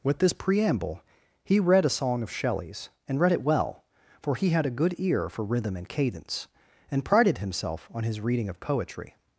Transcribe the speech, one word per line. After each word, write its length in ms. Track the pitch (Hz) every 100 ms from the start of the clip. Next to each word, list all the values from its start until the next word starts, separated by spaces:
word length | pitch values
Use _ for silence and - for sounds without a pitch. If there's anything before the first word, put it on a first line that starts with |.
With 140 | 139 143
this 160 | 185
preamble, 680 | - - 196 214 113 82 80 _ _ _ _
he 160 | - 202
read 260 | 175 190
a 40 | 156
song 340 | - 131 123
of 80 | 113
Shelley's, 580 | - 127 90 85 - - _ -
and 120 | 135
read 120 | 180
it 120 | 180
well, 400 | 127 147 67 - _ _ _ -
for 100 | -
he 160 | 131 190
had 160 | 160
a 60 | 139
good 240 | 123 175 180
ear 320 | 185 117 87
for 160 | -
rhythm 320 | 104 120 107 92
and 140 | 87
cadence, 580 | - 135 92 - - - _ _ _ _
and 140 | 139
prided 360 | 135 214 226 127
himself 500 | 98 90 87 80 -
on 100 | 113
his 180 | 113 107
reading 260 | 110 123 104
of 140 | 95
poetry. 540 | - 139 90 - - _ _